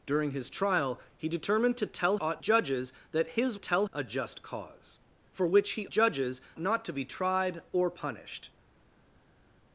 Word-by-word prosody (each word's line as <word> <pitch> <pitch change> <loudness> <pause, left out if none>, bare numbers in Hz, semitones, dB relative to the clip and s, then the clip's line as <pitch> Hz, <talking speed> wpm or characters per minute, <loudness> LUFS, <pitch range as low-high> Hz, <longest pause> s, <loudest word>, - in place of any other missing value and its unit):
During 150 0 +1
his 135 -2 -3
trial 170 -9 +1 0.2
he 160 - -4
determined 215 +9 +2
to - - +2
tell 180 +4 +2
ought 160 -2 -3
judges 135 - +2 0.2
that 165 +5 -1
his 245 -3 +2
tell 195 0 +2
a - - -3
just - - -4
cause, - - -11 0.3
for 185 -2 0
which 200 +3 +5
he 210 -3 -4
judges 135 - +2 0.2
not 225 +6 0
to - - -2
be 135 -2 -4
tried 185 -1 -1
or 180 -1 +2
punished. - - -8
180 Hz, 155 wpm, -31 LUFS, 150-205 Hz, 0.3 s, which